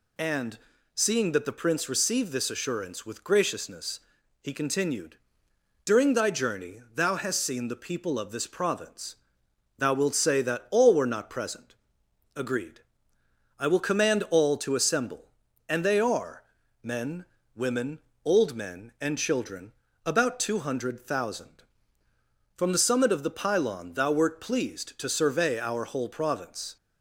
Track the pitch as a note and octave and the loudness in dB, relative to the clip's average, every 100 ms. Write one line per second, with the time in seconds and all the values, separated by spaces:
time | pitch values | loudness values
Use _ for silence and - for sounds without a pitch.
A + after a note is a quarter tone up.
0 | _ - D#3+ D3 A#2 - _ _ _ - | _ -6 -2 -2 -4 -10 _ _ _ -2
1 | - A3+ G3 D3 - - E3+ D#3 - B2+ | 0 2 2 2 0 -2 0 0 -2 0
2 | - A#3+ G#3 C3 - A2 - A2+ F#2 F2+ | 0 0 -2 -4 -4 -4 -4 -4 -6 -12
3 | - - - G3+ F#3+ G#2 - F2 - - | -12 -14 2 2 2 -2 -10 -10 -10 -10
4 | _ _ _ _ - C3+ D3+ F#3+ F#3 A#2 | _ _ _ _ -12 -6 -4 -2 -2 -4
5 | D#2+ - _ _ _ _ _ _ - A3 | -8 -20 _ _ _ _ _ _ 4 6
6 | C#4+ A#3 G#3+ D3+ B2+ G2+ F2+ G#2 A2+ A#2 | 6 4 2 0 -2 -2 -10 -14 -10 0
7 | F3 F#3 G3 - - B2 A#2+ A#2+ - E3+ | 0 0 -2 -2 -2 -4 -4 -8 -6 -6
8 | F3 B2 G2+ A2+ - - F3+ A2 E2 - | -2 -4 -4 -8 -8 -4 -4 -2 -8 -14
9 | - - _ _ _ _ _ - C#3 C3+ | -16 -16 _ _ _ _ _ -2 0 4
10 | C#3+ - D#3+ C#3 B2 A#2+ - G#3+ B3+ D#3+ | 2 2 2 2 0 -4 0 6 8 8
11 | B2+ A2 - - G#2 - - _ _ _ | 2 -2 -6 -6 -6 -8 -16 _ _ _
12 | _ _ _ D3 B2 B2 E2 - _ _ | _ _ _ -8 -2 -2 -4 -18 _ _
13 | _ _ _ _ _ _ C#3+ F3+ - G3+ | _ _ _ _ _ _ 2 2 2 4
14 | G#3+ G#3 F#3 E3 D3 C#3+ - C3+ - D#3 | 4 2 4 4 4 2 0 0 2 0
15 | A#2 D2+ - _ _ _ - D#3+ F3+ G#3 | -2 -10 -18 _ _ _ -4 0 2 2
16 | A#3+ F3+ F2 D#2 _ _ _ _ A#2 A#2+ | 2 0 -2 -12 _ _ _ _ -6 -6
17 | B2+ F3 - _ _ G#2+ B2+ A#2+ B2+ D#3 | -6 -8 -14 _ _ -4 -2 -2 -4 -8
18 | _ _ C#3+ G3 G3 A#2 G2 F2 A2+ _ | _ _ 4 4 4 -2 -8 -10 -18 _
19 | C#3 D3+ - C3+ - F#2+ G2 _ _ _ | -4 -2 0 0 -2 -10 -14 _ _ _
20 | E3 D#3+ B3 B3 - G#3+ C#3+ C3 B2 A#2 | 0 2 2 -2 -2 -2 -2 -4 -4 -8
21 | - C#3 A#2 F#2 - _ _ _ _ _ | -4 -2 -2 -8 -14 _ _ _ _ _
22 | _ _ _ _ _ - F3+ F3+ - B3 | _ _ _ _ _ -2 0 2 2 4
23 | B3+ E3+ D3 - G3 G3+ B2+ F#2 F2 E2+ | 4 2 -2 -4 0 0 0 -4 -8 -2
24 | C#3 D3 D#3+ D#3+ - B3+ C3 - - - | 2 4 2 0 -4 -2 -2 -6 -14 -8
25 | C3+ - D3+ C3 E3 A2+ A#2 A#2 A2+ C#3 | -6 0 2 2 0 0 -2 -4 -4 -4
26 | A#2 - D#3 A#2+ - - - - _ _ | -6 -2 -2 -2 -6 -12 -12 -14 _ _